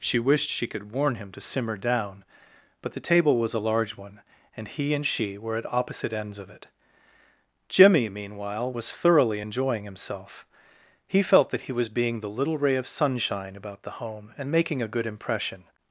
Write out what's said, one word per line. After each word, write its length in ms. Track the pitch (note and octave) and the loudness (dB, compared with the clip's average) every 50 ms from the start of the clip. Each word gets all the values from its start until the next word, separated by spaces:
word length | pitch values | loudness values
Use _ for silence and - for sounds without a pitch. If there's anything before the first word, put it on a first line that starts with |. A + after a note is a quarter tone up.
She 160 | - - - | -2 0 0
wished 320 | A#2+ A#2 C3 D3 C#3+ - - | 2 4 4 4 4 2 -2
she 180 | - - B2 | -2 -2 -4
could 260 | - - G#2+ G#2 G#2 A2 | -4 -6 -8 -8 -6 -4
warn 220 | C3 D3 C#3+ B2 | 0 0 0 0
him 160 | G2 G2+ G2 | -2 -8 -12
to 100 | F#2 G#2 | -8 -6
simmer 360 | - - - C3+ A#2 A2 G#2+ | -4 -2 -2 -2 -2 -2 -4
down, 480 | G2+ G2 A#2+ B2 A#2 G#2 G2+ F#2+ G2 - _ - - - _ - - _ _ _ _ | -2 0 0 0 0 -2 -4 -10 -16 -20 _ -20 -20 -20 _ -20 -20 _ _ _ _
but 120 | - - - | -10 -8 -8
the 60 | C3 | -6
table 380 | - - E3+ F3 D#3+ D3+ C3 | 0 2 2 4 6 4 4
was 160 | A#2 A2+ A2 A#2+ | 4 2 0 0
a 60 | A2 | 0
large 360 | G#2 A2 A2 A2+ A2+ G#2 - | 0 2 2 2 0 0 -6
one 240 | - G2 G2+ G2+ - _ _ _ _ _ _ _ | -12 -14 -16 -16 -20 _ _ _ _ _ _ _
and 100 | - A2 | -12 -12
he 260 | F#2+ - - C#3+ C#3+ D3 | -10 -6 -4 -2 -2 -2
and 120 | C#3+ D3 | 0 0
she 320 | - - - A2 G2+ G2 | -2 -2 -2 -2 -4 -4
were 180 | G2+ A2 A2+ A2 | -8 -6 -4 -4
at 180 | A2+ A2+ - - | -4 -4 0 -2
opposite 380 | B2 B2 - C#3+ - - A#2 | -2 -2 -2 -4 -4 -4 -4
ends 260 | A2 G#2+ G#2+ G#2 G2+ | -4 -4 -6 -6 -10
of 120 | G2+ F#2+ F#2+ | -10 -12 -14
it. 180 | G#2+ - - - _ _ _ _ _ _ _ _ _ _ _ _ _ _ _ _ _ _ _ _ | -16 -20 -20 -20 _ _ _ _ _ _ _ _ _ _ _ _ _ _ _ _ _ _ _ _
Jimmy, 400 | - - F#3 G3+ F#3+ D3 A#2 G#2 | 8 8 10 10 10 6 2 0
meanwhile, 640 | F#2+ G#2 G2+ G2+ G#2 G2+ G2+ G2+ G#2 A2 A#2+ B2+ | -4 -8 -8 -8 -8 -8 -6 -6 -4 -4 -4 -4
was 220 | B2+ A#2+ A2 - | -4 -4 -6 -6
thoroughly 500 | - - - F3 F3 D#3 C3 A2+ G#2+ G#2 | -8 0 2 6 6 6 6 4 0 -2
enjoying 440 | G#2 G#2+ G#2+ B2 C3+ C3+ A#2+ G#2+ G2+ | -4 -4 -4 -2 0 0 -2 -2 -4
himself. 600 | G#2 F#2+ F#2 - - G#2 F#2+ F#2+ - - - - _ _ _ _ _ _ _ _ _ _ _ _ | -8 -10 -10 -8 -8 -8 -10 -10 -16 -20 -20 -20 _ _ _ _ _ _ _ _ _ _ _ _
He 160 | _ - G3 | _ 2 2
felt 300 | F#3 - G3 E3+ C3 - | 4 8 6 6 6 4
that 120 | - A#2 - | -2 -6 -4
he 100 | - B2+ | -4 -2
was 160 | A#2+ A#2+ A2 | -2 -2 0
being 320 | A2 A#2+ A#2+ A#2+ A#2 A2 | 0 0 0 0 0 -2
the 80 | G2+ G2+ | -6 -6
little 280 | G#2 A2+ C#3 D#3+ D#3+ | -2 -2 -2 0 0
ray 200 | C#3+ C#3+ C#3 C3+ | 0 2 2 2
of 100 | C3 B2 | 2 0
sunshine 720 | - - - D#3+ C#3 C3 A#2+ - - G#2+ G2 F#2+ G2 F#2+ | -2 0 0 2 2 2 0 -2 -2 -2 -4 -6 -10 -12
about 260 | G2+ G2+ G#2 G2+ _ - | -12 -12 -12 -12 _ -12
the 160 | - - - | -12 -10 -8
home 320 | B2+ A2+ A2 G#2+ G#2+ G#2+ - | -10 -10 -10 -12 -14 -16 -12
and 120 | - C3+ C#3 | -10 -4 0
making 320 | D#3 E3 E3 - D3+ C3 | 2 2 2 2 -2 -2
a 60 | A#2+ | -2
good 180 | G#2+ A2+ A#2 A2 | 0 0 -2 -2
impression. 600 | A2+ G#2+ G#2+ - - A#2 G#2 - - - F#2 F2+ _ _ _ _ _ | -2 -6 -6 -4 -2 -2 -2 -2 -6 -8 -10 -18 _ _ _ _ _